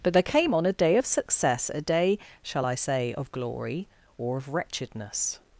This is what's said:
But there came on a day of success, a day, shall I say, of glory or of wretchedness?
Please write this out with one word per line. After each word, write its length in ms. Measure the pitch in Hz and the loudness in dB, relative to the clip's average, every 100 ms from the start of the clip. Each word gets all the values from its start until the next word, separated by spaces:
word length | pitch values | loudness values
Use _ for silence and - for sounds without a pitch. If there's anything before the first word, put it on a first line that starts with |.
But 100 | 180 | 6
there 100 | 180 | 4
came 300 | - 294 339 | 4 2 4
on 120 | 165 | 2
a 80 | 180 | 2
day 240 | 196 160 208 | 4 4 4
of 100 | - | 2
success, 640 | - - - 143 123 - | -2 -2 0 2 0 -2
a 80 | 151 | -4
day, 360 | 151 165 180 208 - - | 0 2 2 0 -4 -18
shall 240 | - 143 | -6 -2
I 120 | 131 123 | -2 -2
say, 400 | - 131 120 117 | -2 0 -2 -4
of 160 | 135 | -8
glory 560 | 131 120 123 117 147 196 _ _ - | -6 -6 -6 -6 -6 -8 _ _ -8
or 180 | 120 131 | -4 -4
of 100 | 135 | -2
wretchedness? 880 | 160 - - 127 110 104 - - - _ | -4 -4 -8 -8 -10 -8 -6 -6 -8 _